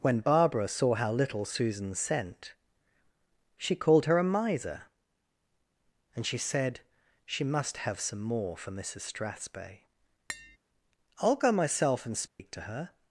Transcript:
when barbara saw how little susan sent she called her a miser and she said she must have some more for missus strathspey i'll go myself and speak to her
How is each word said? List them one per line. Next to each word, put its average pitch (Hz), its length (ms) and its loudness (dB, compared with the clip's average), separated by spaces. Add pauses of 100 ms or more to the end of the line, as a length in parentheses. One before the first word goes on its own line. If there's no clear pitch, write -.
when 123 180 2
barbara 139 480 4
saw 123 280 2
how 110 160 0
little 117 340 0
susan 101 480 -2
sent - 600 -4 (1000)
she - 200 -2
called 160 300 6
her 160 120 4
a 175 60 4
miser 185 600 -2 (1300)
and 117 100 -6
she 123 140 -4
said 131 420 -2 (440)
she - 180 -4
must 143 340 -2
have 101 220 -4
some 104 220 -6
more 107 340 -2
for - 160 -12
missus - 320 -10
strathspey 98 760 -10 (1400)
i'll 240 160 4
go 262 160 4
myself 147 560 2
and 107 100 -4
speak - 340 -12
to - 100 -12
her 127 280 -8 (200)